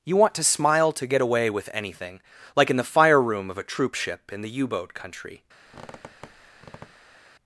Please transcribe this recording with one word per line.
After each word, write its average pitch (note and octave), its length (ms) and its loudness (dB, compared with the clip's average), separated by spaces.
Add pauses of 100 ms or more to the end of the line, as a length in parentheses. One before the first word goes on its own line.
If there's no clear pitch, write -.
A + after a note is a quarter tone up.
You E3+ 120 -2
want G#3 200 4
to D#3+ 80 -2
smile D#3 500 4
to C#3 120 -6
get C3 160 2
away A#2 300 2
with G2+ 220 -6
anything F#2+ 480 -10 (340)
like C#3+ 160 6
in C3 60 2
the B2 60 0
fire D#3 380 6
room G#2 300 -4
of F2+ 60 -10
a F#2+ 60 -10
troop - 300 -4
ship - 400 -8
in G2+ 80 -10
the A2 80 -10
U B2+ 180 -4
boat F#2 280 -6
country. - 480 -16 (2000)